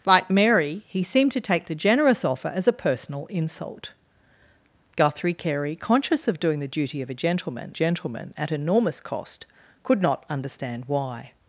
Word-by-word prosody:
Like 185 0 +6
Mary, 200 -4 +4
he 185 -1 -2
seemed 265 +9 +3
to 260 - -1
take 175 -6 0
the 160 - -6
generous 235 - +4
offer 130 0 -2
as 185 +4 -4
a 240 - +7
personal 140 - -3
insult. 165 -5 -6 1.0
Guthrie 150 +4 +2
Carey, 150 -2 -3
conscious 275 - +1
of 160 - 0
doing 155 -2 +1
the 140 - -5
duty 140 0 -3
of 130 - -8
a 130 - -7
gentleman 165 -3 -3
gentleman 165 -8 -3
at 150 +2 -4
enormous 180 +11 +1
cost, - - -9 0.4
could 260 -7 +3
not 175 - +1
understand 135 -3 -6
why. 135 -4 -4
165 Hz, 160 wpm, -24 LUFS, 145-195 Hz, 1.0 s, a